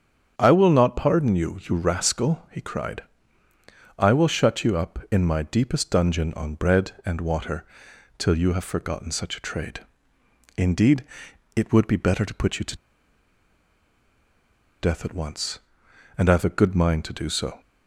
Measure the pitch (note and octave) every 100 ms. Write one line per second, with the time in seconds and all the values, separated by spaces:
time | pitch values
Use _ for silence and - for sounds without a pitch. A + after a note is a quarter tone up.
0 | _ _ _ - A2 F3 F#3+ C#3+ B2 -
1 | C#3+ E3+ C#3 F#2 D#2+ F#2 - F2 E2+ F2+
2 | - - A#2+ E3 - - - - - -
3 | - _ _ _ _ _ - _ - -
4 | G2+ C3 E3 - A#2 - A#2+ F2 F2+ -
5 | - G2 F2 D#2+ D2+ A2 C#3 D3+ - F2+
6 | F2 E2+ D#2+ - D2+ D2 E2+ F#2 F#2+ -
7 | - E2+ E2+ D#2+ - D#2 _ - - -
8 | _ _ - E2 F2+ F2+ - E2+ - E2
9 | E2+ - - - - - D#2 - - _
10 | _ _ _ _ _ - F2+ F2 A2 C#3+
11 | - - - _ _ - G#2+ A2+ - G2
12 | F#2 F#2+ G#2 - G2 - - - _ _
13 | _ _ _ _ _ _ _ _ _ _
14 | _ _ _ _ _ _ _ _ F#2 D#2+
15 | - F2+ D2+ - - - _ _ _ -
16 | _ - F2+ F2 F2+ - G2+ F#2 E2+ D#2+
17 | - - D2+ - C2+ - _ _